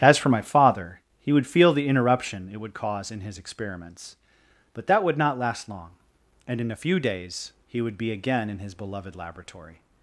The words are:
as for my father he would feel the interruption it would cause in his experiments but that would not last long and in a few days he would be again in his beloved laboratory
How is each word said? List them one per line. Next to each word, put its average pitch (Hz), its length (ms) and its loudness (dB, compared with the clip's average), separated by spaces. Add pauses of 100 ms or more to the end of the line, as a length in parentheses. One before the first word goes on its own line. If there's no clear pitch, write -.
as 143 160 8
for - 120 2
my 113 120 4
father 101 580 4 (220)
he 147 100 -4
would 143 140 4
feel 175 280 6
the 143 140 0
interruption 123 640 0
it 104 60 -12
would 107 160 -12
cause 104 380 -6
in 110 80 -10
his 101 180 -10
experiments 90 800 -12 (580)
but - 140 -10
that 202 160 4
would 165 120 0
not 143 220 2
last 120 320 -4
long 87 220 -14 (560)
and 120 100 -4
in 117 140 -4
a 107 40 -8
few 175 260 -2
days 92 500 -6 (160)
he 120 140 -6
would 113 180 -6
be 113 140 -4
again 110 360 -2
in 98 100 -8
his 95 160 -12
beloved 95 420 -10
laboratory 85 640 -16 (220)